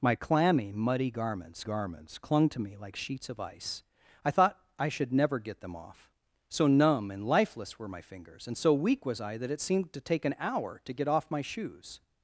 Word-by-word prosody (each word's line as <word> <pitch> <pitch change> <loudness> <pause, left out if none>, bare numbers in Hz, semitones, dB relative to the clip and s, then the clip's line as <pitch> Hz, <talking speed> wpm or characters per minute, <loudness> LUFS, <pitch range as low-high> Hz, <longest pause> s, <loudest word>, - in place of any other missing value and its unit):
My 120 -2 +5
clammy, 155 - +3
muddy 125 +5 0
garments 105 -8 -6
garments 95 -8 -6
clung 155 +1 +3
to 120 - -6
me 100 -1 -8
like 100 -1 -14
sheets 135 -1 -6
of 120 -5 -9
ice. 100 - -7 0.4
I 145 - +2
thought 190 +3 +5 0.2
I 140 - +1
should 140 -2 -3
never 135 0 +3
get 110 -2 -11
them 90 -2 -11
off. 80 -1 -18 0.4
So 155 -3 +3
numb 140 -7 +6
and 100 +2 -8
lifeless 135 - +2
were 110 -3 -11
my 90 -2 -10
fingers, 85 +1 -17
and 120 - -6
so 160 -2 +5
weak 200 - +2
was 125 -2 -3
I 105 0 -7
that 125 +3 -5
it 150 - -3
seemed 185 +1 0
to 140 - -9
take 165 +4 -1
an 145 -2 0
hour - - -4
to 130 - -7
get 145 +3 -2
off 155 +1 +2
my 150 -2 -2
shoes. 65 - -9
125 Hz, 215 wpm, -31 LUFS, 100-150 Hz, 0.4 s, numb